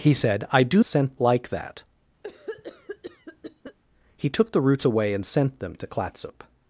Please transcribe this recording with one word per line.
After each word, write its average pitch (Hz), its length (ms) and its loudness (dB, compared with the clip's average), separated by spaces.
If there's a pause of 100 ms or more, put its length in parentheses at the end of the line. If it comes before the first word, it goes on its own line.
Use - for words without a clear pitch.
He 151 140 4
said," 107 360 2
I 131 120 6
do 180 200 4
sent 139 340 0
like 123 300 0
that." - 340 -10 (2250)
He 143 140 -4
took - 240 0
the 160 80 2
roots 135 240 2
away 107 260 2
and 98 140 -4
sent 139 340 -2
them 85 160 -10
to - 120 -12
Clatsop. - 600 -10 (220)